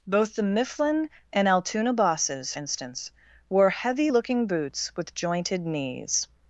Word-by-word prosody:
Both 210 +3 +2
the 220 - -1
Mifflin 295 +9 0 0.2
and 200 -1 +3
Altoona 215 +6 +2
Bosses, 155 - +1
instance, 135 -4 -6 0.4
wore 195 0 +6
heavy 255 +9 0
looking 240 -3 +2
boots 160 -7 -3
with 175 -2 -7
jointed 175 +1 -2
knees. 145 -6 -1
195 Hz, 130 wpm, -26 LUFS, 160-235 Hz, 0.4 s, wore